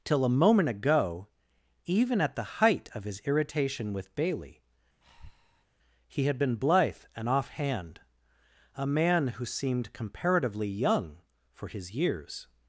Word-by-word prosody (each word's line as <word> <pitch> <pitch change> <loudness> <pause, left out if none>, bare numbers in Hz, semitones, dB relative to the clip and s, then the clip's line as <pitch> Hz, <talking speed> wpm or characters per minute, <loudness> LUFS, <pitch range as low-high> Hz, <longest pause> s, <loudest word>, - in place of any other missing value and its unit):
Till 140 -4 +2
a - - +2
moment 175 - +6
ago, 105 - +1 0.6
even 230 +5 +2
at - - 0
the - - -7
height 220 -2 +4
of 105 - -8
his 105 -1 -8
irritation 140 -6 -1
with 95 -1 -8
Bailey, 155 - -4 1.4
he 135 - -2
had 140 -2 0
been 130 -4 +1
blithe 160 +5 +3
and 115 +1 -5
offhand 130 - -2 0.8
a 140 0 -3
man 155 +1 +3
who 120 0 -6
seemed 125 -2 -3
comparatively 115 - -1
young 95 - -1 0.3
for - - -11
his 95 -2 -10
years. 115 - -3
135 Hz, 130 wpm, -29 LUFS, 105-155 Hz, 1.4 s, moment